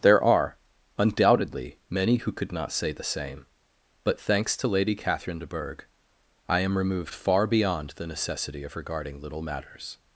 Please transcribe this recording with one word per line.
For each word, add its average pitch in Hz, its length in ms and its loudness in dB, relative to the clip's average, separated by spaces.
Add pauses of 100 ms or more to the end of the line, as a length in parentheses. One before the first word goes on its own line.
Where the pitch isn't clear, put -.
There 101 220 8
are, 90 340 4 (400)
undoubtedly, 98 800 2 (100)
many 95 300 2
who 110 140 -4
could 95 200 -8
not 80 200 -6
say 80 200 -2
the 73 120 -10
same; 69 420 -8 (580)
but, - 160 0
thanks 104 380 0
to - 100 -2
Lady 98 280 2
Catherine 85 420 -4
de 80 80 -8
Bourgh, 76 360 -8 (680)
I 90 120 2
am 95 140 0
removed 95 380 -2
far 98 320 2
beyond 98 520 0
the 85 100 -8
necessity 76 560 -6
of 71 120 -10
regarding 73 460 -8
little 76 220 -8
matters." - 560 -10 (160)